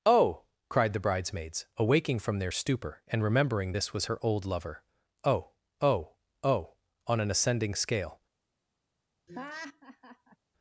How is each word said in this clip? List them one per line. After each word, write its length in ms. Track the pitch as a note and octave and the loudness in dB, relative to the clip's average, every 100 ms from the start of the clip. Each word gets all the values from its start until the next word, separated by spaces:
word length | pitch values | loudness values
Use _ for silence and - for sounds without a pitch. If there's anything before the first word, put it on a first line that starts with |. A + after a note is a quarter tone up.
"Oh!" 360 | G#3+ A#3+ A#2+ E2 _ _ _ | 6 6 4 0 _ _ _
cried 260 | C3+ A2+ | 2 2
the 60 | G#2 | 2
bridesmaids, 680 | G2+ F#2 F2+ F2 D#2+ - - - | 0 0 -2 -8 -8 -10 -12 -2
awaking 400 | A2 D#3 D#3+ A#2+ | 4 4 2 -2
from 220 | - G2+ | -2 -2
their 120 | F#2 | -2
stupor, 520 | - - C3 D2+ - _ | -2 -2 -2 -4 -12 _
and 140 | A2+ | 0
remembering 520 | G#2+ A#2+ C#3+ A2 F#2+ | 2 2 2 0 -2
this 200 | G2 - | -4 -4
was 140 | G#2 | -6
her 180 | - A2+ | -4 -2
old 220 | A2+ G#2+ | 0 -2
lover. 380 | F#2+ F2+ E2 D#2 _ _ _ _ | -2 -4 -6 -14 _ _ _ _
"Oh!" 280 | C#3+ G#2+ - _ _ _ | 0 0 -2 _ _ _
"Oh!" 300 | C#3+ G#2 - _ _ _ | 0 0 -4 _ _ _
"Oh!" 320 | C#3 A#2 E2 _ _ _ - | 0 0 -4 _ _ _ -2
on 120 | A#2 | 0
an 120 | G#2 | 2
ascending 440 | F#2 - A#2+ G#2+ | 0 0 0 -2
scale. 460 | G2 - A2+ E2 - _ _ _ _ _ _ _ _ _ _ _ F3+ C#4+ D#4 D#4 _ C4+ - A#3+ B3 _ - _ _ | -2 -2 -2 -4 -10 _ _ _ _ _ _ _ _ _ _ _ -14 -12 -12 -14 _ -20 -20 -20 -20 _ -20 _ _